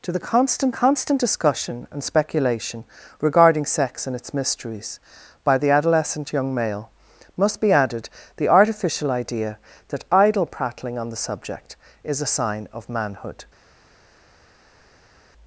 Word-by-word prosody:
To 175 Hz, -, -4 dB
the 180 Hz, -, -2 dB
constant 255 Hz, +4 st, +1 dB
constant 270 Hz, +2 st, +2 dB
discussion 150 Hz, -, 0 dB
and 145 Hz, -, -8 dB
speculation 125 Hz, -7 st, -1 dB, 0.4 s
regarding 155 Hz, 0 st, +6 dB
sex 140 Hz, -3 st, -1 dB
and 130 Hz, -, -4 dB
its 125 Hz, +3 st, -10 dB
mysteries 120 Hz, -6 st, -4 dB, 0.4 s
by 135 Hz, -1 st, +4 dB
the 145 Hz, +2 st, +1 dB
adolescent 150 Hz, -1 st, +2 dB
young 135 Hz, -2 st, -2 dB
male, 110 Hz, -2 st, -4 dB, 0.4 s
must 205 Hz, +2 st, +1 dB
be 210 Hz, -3 st, +3 dB
added 125 Hz, -7 st, +2 dB, 0.3 s
the -, -, -1 dB
artificial 185 Hz, -7 st, +4 dB
idea 115 Hz, -4 st, -4 dB, 0.3 s
that 140 Hz, -, -7 dB
idle 195 Hz, -1 st, +5 dB
prattling 125 Hz, -1 st, -6 dB
on 115 Hz, 0 st, -5 dB
the 115 Hz, -, -10 dB
subject -, -, -7 dB, 0.3 s
is 145 Hz, -1 st, -3 dB
a 150 Hz, -, -4 dB
sign 105 Hz, -6 st, -1 dB
of 115 Hz, +1 st, -13 dB
"manhood." 110 Hz, -4 st, -7 dB
140 Hz, 130 wpm, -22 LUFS, 120-175 Hz, 0.4 s, regarding